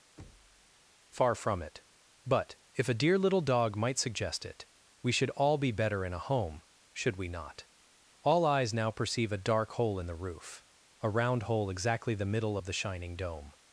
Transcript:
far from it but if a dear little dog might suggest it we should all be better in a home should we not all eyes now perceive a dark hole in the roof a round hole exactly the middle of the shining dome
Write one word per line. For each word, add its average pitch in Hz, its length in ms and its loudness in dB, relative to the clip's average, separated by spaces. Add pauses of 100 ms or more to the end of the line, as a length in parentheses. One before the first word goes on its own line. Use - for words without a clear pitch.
(1120)
far 123 220 4
from 101 260 -2
it - 220 -12 (420)
but 123 300 2 (180)
if - 160 0
a 123 60 2
dear 156 240 4
little 190 220 2
dog 120 340 2
might 117 240 0
suggest 101 480 -4
it - 180 -14 (380)
we 123 80 2
should 127 200 2
all 143 280 2
be 139 120 2
better 101 320 0
in 90 80 -4
a 90 60 -4
home 85 460 -2 (280)
should 104 260 -2
we 95 100 -4
not 85 380 -10 (580)
all 165 220 4
eyes 135 280 2
now 113 160 0
perceive 110 420 0
a 104 60 -2
dark 110 360 2
hole 107 260 0
in 90 100 -4
the 85 80 -6
roof 87 480 -10 (380)
a 113 80 0
round 117 340 2
hole 107 260 2
exactly 113 460 0
the 101 100 0
middle 107 320 0
of 95 100 -4
the 92 100 -6
shining 87 420 -6
dome 80 380 -8 (180)